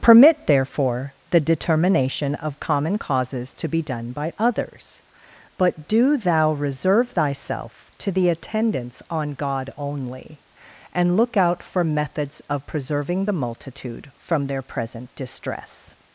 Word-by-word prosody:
Permit, 280 +7 +9
therefore, 135 -2 +1 0.2
the 170 - +6
determination 155 -3 +2
of 150 -2 -6
common 160 +8 0
causes 130 - -2
to - - -4
be 165 +2 0
done 120 -5 -5
by 150 +5 -4
others, 235 +1 -2 0.5
but 180 -5 +1
do 250 +7 +5
thou 160 - +3
reserve 185 - +2
thyself 145 -5 -3
to - - -3
the 185 -1 +3
attendance 170 - -2
on 155 -3 -2
God 135 -1 -3
only, 140 0 -7 0.5
and 175 +1 +3
look 240 0 +2
out 175 -2 +3
for 180 -2 -1
methods 150 -2 -2
of 145 -1 -3
preserving 150 +6 -2
the 210 - 0
multitude 130 -2 -6
from 150 -5 -1
their 135 -1 -3
present 120 -2 -7
distress. 130 -3 -9
150 Hz, 135 wpm, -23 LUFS, 135-180 Hz, 0.5 s, Permit